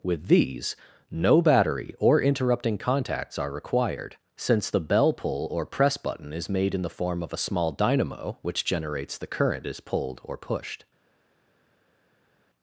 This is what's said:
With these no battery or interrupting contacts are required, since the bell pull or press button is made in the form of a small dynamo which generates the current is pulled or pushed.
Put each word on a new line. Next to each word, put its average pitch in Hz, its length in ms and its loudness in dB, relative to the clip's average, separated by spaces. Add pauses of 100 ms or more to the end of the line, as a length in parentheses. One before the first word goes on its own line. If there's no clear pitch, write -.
With 87 240 -2
these 67 480 2 (360)
no 160 300 4
battery 98 580 2
or 127 220 6
interrupting 123 560 2
contacts 123 600 -2
are 71 140 -2
required, 76 640 -2 (200)
since - 360 0
the 98 100 2
bell 107 320 4
pull 73 360 -4
or 78 180 -2
press - 320 0
button 71 340 -6
is 85 160 -6
made 95 260 0
in 92 100 -2
the 85 60 -2
form 87 340 -2
of 80 100 -6
a - 40 -6
small 85 340 0
dynamo 107 720 0
which 87 220 -4
generates 76 540 -4
the 85 100 -10
current 104 400 -2
is 67 140 -8
pulled 67 420 -4
or 71 140 -8
pushed. - 480 -8 (1800)